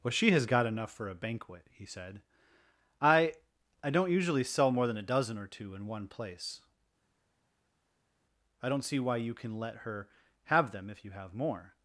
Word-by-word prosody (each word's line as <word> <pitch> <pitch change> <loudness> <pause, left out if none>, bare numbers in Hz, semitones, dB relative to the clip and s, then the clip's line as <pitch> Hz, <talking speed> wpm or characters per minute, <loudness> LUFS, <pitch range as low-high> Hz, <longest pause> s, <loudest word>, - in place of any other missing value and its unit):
"Well 120 - -2
she 225 - +6
has 150 -9 +5
got 120 +1 +4
enough 110 -1 -4
for 110 -3 -9
a 95 - -11
banquet," 100 -3 -9
he 100 - -19
said. 95 +1 -13 0.8
"I 155 +2 +7 0.5
I 145 - -2
don't 175 +4 +3
usually 175 -7 +2
sell 130 +1 +3
more 125 -1 +2
than 115 -2 -3
a - - -6
dozen 125 +1 0
or 100 -1 -10
two 100 -1 -13
in 100 +2 -11
one 105 -2 -8
place." 95 -4 -9 2.0
"I 125 - -2
don't 140 -1 -1
see 140 +2 -2
why 125 -1 0
you 115 0 -4
can 110 -2 -9
let 115 0 -7
her 105 -3 -9 0.4
have - - +4
them 100 0 -11
if 105 0 -16
you 100 - -14
have 95 -2 -14
more." - - -5
115 Hz, 190 wpm, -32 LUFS, 100-130 Hz, 2.0 s, I